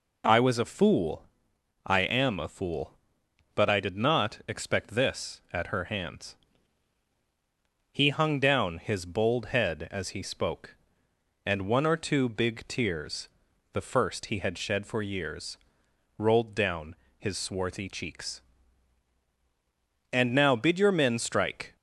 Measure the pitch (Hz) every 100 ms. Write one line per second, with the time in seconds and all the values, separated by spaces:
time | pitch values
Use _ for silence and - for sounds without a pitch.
0 | _ _ - 113 127 117 107 - 208 151
1 | 80 - - _ _ _ _ _ - 95
2 | 92 123 135 90 78 - 92 78 - _
3 | _ _ _ _ _ - 104 101 98 92
4 | 127 156 104 - - 107 - 101 - 104
5 | 127 - - - _ 87 87 101 87 104
6 | 87 - - - _ _ _ _ _ _
7 | _ _ _ _ _ _ _ _ _ -
8 | 143 139 156 143 135 135 95 85 - 101
9 | 90 87 113 123 110 127 98 78 87 98
10 | 92 101 - - 95 82 - - _ _
11 | _ _ _ _ - 98 95 123 156 160
12 | - 143 123 110 117 113 - - 110 82
13 | 71 - - _ _ _ _ 101 - 131
14 | 101 - - 101 98 87 - 101 101 113
15 | 101 98 78 78 - - _ _ _ _
16 | _ - 107 117 110 101 98 85 78 -
17 | _ _ 107 90 - 95 92 - 95 -
18 | 95 - - - _ _ _ _ _ _
19 | _ _ _ _ _ _ _ _ _ _
20 | _ 127 123 131 143 120 151 175 202 180
21 | 131 117 - 107 85 - - _